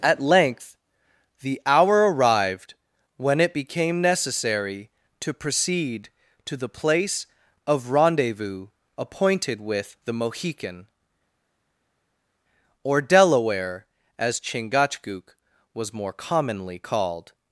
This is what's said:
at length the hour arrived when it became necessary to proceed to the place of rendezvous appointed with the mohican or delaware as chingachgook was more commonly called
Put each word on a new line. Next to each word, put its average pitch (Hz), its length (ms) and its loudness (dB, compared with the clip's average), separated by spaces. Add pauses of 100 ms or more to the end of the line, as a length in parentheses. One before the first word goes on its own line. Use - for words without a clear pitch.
at 143 160 2
length 147 580 2 (640)
the 135 260 -6
hour 190 460 6
arrived 110 600 2 (420)
when 139 240 0
it 170 140 2
became 165 460 -4
necessary 107 880 -2 (300)
to 151 140 -8
proceed 143 760 -4 (340)
to - 120 -10
the 123 120 -8
place 170 580 -2 (400)
of 131 240 0
rendezvous 117 800 0 (300)
appointed 160 640 -2
with 104 440 -6
the 117 80 -6
mohican 117 760 -8 (2000)
or 143 180 2
delaware 113 840 4 (320)
as 117 220 -4
chingachgook 113 960 -4 (380)
was 110 200 -8
more 101 200 -8
commonly 101 640 -4
called 87 560 -4 (180)